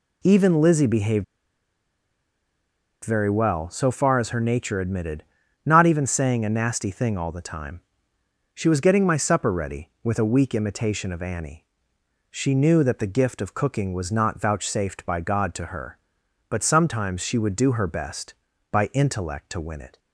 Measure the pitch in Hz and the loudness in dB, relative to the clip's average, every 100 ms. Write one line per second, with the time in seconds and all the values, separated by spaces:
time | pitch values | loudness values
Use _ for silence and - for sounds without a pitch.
0 | _ _ 185 202 190 160 160 156 131 110 | _ _ 4 6 6 6 6 6 4 2
1 | 104 107 92 _ _ _ _ _ _ _ | 2 -2 -2 _ _ _ _ _ _ _
2 | _ _ _ _ _ _ _ _ _ _ | _ _ _ _ _ _ _ _ _ _
3 | - 110 104 104 110 85 85 - 135 - | -2 0 2 2 2 0 -6 -2 -2 2
4 | 139 127 113 120 117 123 - 98 92 95 | 2 2 0 -2 0 -2 -2 -4 -2 -4
5 | 82 78 _ _ _ _ - 160 170 151 | -6 -8 _ _ _ _ 4 4 6 2
6 | 135 - 135 120 107 110 117 113 104 - | 0 0 0 0 0 0 -2 -4 -6 -4
7 | 120 98 85 87 - 78 73 87 _ _ | -4 -2 -4 -8 -12 -10 -10 -14 _ _
8 | _ _ _ _ _ - 165 151 185 202 | _ _ _ _ _ -2 0 4 4 4
9 | 190 156 - 165 123 87 71 71 - _ | 2 0 2 2 2 -2 -4 -8 -14 _
10 | 117 113 110 127 135 110 104 - 110 101 | -2 0 2 2 2 0 -2 -2 -4 -2
11 | 98 85 87 87 78 73 _ _ _ _ | -6 -6 -6 -6 -10 -14 _ _ _ _
12 | _ _ _ - 139 135 151 165 131 113 | _ _ _ -6 0 2 4 4 4 0
13 | 104 101 127 - 98 - 139 - 95 90 | -2 0 0 -2 -8 -2 -2 -2 -4 -4
14 | 90 110 110 - 107 104 - 110 98 - | -2 0 0 0 -2 -2 -2 -4 -4 -6
15 | - 87 85 101 95 - 82 85 62 - | -6 -4 -2 -2 -2 -6 -10 -10 -12 -16
16 | _ _ _ _ _ 113 - 156 170 117 | _ _ _ _ _ -4 2 2 2 -2
17 | 98 90 - 123 107 92 135 113 92 85 | -4 -4 -4 -2 -2 0 0 2 -2 -4
18 | 73 - - _ _ _ _ 104 104 135 | -8 -10 -14 _ _ _ _ 0 0 0
19 | 143 - 82 73 _ 92 80 78 64 _ | 0 -2 -6 -8 _ -8 -8 -10 -14 _
20 | _ | _